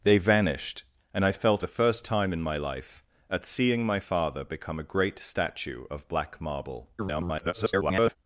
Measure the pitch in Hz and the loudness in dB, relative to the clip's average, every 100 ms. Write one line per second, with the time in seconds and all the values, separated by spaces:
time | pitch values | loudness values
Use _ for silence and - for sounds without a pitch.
0 | 101 104 92 107 92 65 - - - _ | 6 6 6 4 4 -2 -8 -12 -18 _
1 | _ 98 98 98 113 104 90 - 117 110 | _ 0 0 2 2 2 -2 2 2 2
2 | - 107 95 85 80 76 71 65 - - | -2 0 0 -2 -2 -2 -4 -6 -12 -20
3 | _ _ _ 90 - - 123 120 113 101 | _ _ _ -4 -2 0 2 2 0 -2
4 | - 90 80 69 67 78 - 80 76 95 | 0 0 0 -2 -8 -8 -6 -8 -2 0
5 | 95 - - - 82 - - 62 - 73 | 0 0 -8 -2 -2 -4 -10 -10 -10 -12
6 | - 80 73 - 78 69 69 62 - - | -4 -4 -4 -8 -6 -6 -8 -12 -14 -8
7 | 98 82 87 78 - - - 98 76 95 | -4 -4 -4 -4 -4 -2 0 2 2 4
8 | 117 - | 2 2